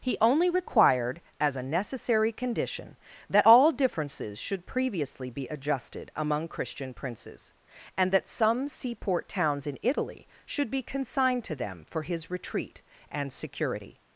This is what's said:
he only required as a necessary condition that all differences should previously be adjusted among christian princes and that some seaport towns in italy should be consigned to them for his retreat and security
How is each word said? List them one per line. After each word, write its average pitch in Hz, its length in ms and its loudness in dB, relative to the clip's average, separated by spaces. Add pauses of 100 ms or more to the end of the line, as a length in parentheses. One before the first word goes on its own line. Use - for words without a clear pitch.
he 254 180 -2
only 294 300 4
required 147 720 2 (180)
as 147 160 0
a 131 80 -4
necessary 220 720 0
condition 160 640 -4 (320)
that 202 160 4
all 254 280 10
differences 147 640 0
should - 280 -4
previously 180 640 -2
be 135 180 -6
adjusted 135 680 -2
among 151 340 0
christian 131 440 -6
princes - 640 -6 (420)
and 185 160 2
that 190 140 2
some 240 420 2
seaport - 580 -2
towns 147 400 0
in 143 140 -6
italy 190 480 -2 (160)
should 277 240 -2
be 262 140 -2
consigned 262 640 0
to 151 120 -4
them 95 300 -6
for 156 160 -4
his 160 260 -4
retreat - 540 -4 (280)
and 143 220 -4
security 113 720 -4 (120)